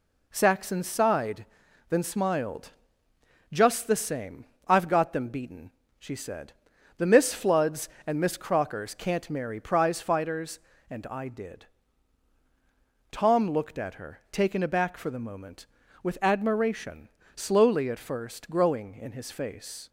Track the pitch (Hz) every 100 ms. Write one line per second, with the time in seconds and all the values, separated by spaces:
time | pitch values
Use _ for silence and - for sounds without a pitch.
0 | _ _ _ - 202 190 - 185 175 -
1 | 220 175 110 107 104 _ _ _ _ 170
2 | 170 208 190 170 113 78 - _ _ _
3 | _ _ _ _ _ 151 233 233 - 214
4 | - 143 95 87 - _ - 190 175 175
5 | 165 143 120 131 123 90 90 _ _ _
6 | - 135 - 85 73 _ _ _ _ _
7 | 175 233 277 - 196 160 156 156 - -
8 | - 151 175 - - 165 147 107 104 -
9 | 185 175 - 147 120 110 - 175 165 170
10 | - 165 160 160 160 - _ _ _ 120
11 | - 131 131 113 92 85 - _ _ _
12 | _ _ _ _ _ _ _ _ _ _
13 | _ - 208 233 202 151 151 - 98 -
14 | 80 - _ - 196 196 175 180 180 -
15 | 151 127 113 98 95 - - _ _ -
16 | 180 180 196 202 220 214 226 214 - 80
17 | - _ _ - - 196 233 175 131 117
18 | - 123 117 - - 165 175 127 101 101
19 | 117 107 117 - 127 80 - - -